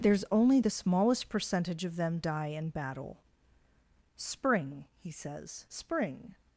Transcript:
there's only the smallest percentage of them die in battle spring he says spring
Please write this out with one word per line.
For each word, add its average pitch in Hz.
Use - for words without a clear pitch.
there's 202
only 247
the 220
smallest 202
percentage 175
of 170
them 170
die 156
in 151
battle 131
spring 143
he -
says -
spring 202